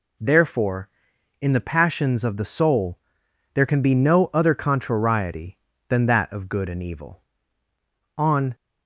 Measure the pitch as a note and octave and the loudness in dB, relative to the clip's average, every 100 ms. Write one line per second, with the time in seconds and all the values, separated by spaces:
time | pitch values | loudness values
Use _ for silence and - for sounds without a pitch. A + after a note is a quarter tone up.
0 | _ _ A2 D#3+ E3 - G2+ F#2 F#2+ _ | _ _ 2 2 2 0 -2 -4 -10 _
1 | _ _ _ _ C#3+ C3 - D#3+ E3+ - | _ _ _ _ 0 0 0 0 0 0
2 | C#3 A#2+ A#2 G2+ G#2 - D#3+ B2+ F#2 - | -2 0 -2 -4 -6 0 2 2 -2 -8
3 | _ _ _ _ _ - C#3 C#3+ C3+ C3 | _ _ _ _ _ 0 2 2 2 2
4 | C#3 F3 F3+ D3+ E3 D3 - C3+ - A2 | 4 4 2 2 2 0 0 -2 -2 -2
5 | A2+ A2 F2+ D#2+ F2 - _ _ _ B2 | 0 0 -2 -8 -12 -16 _ _ _ 0
6 | A#2+ A#2 - G#2 F#2+ G#2 F#2 F2 F2 D#2 | 2 2 0 -8 -6 -6 -4 -6 -8 -10
7 | C2+ - _ _ _ _ _ _ _ _ | -14 -18 _ _ _ _ _ _ _ _
8 | _ - D#3 D3 C3+ A#2+ _ _ | _ -4 0 0 -2 -6 _ _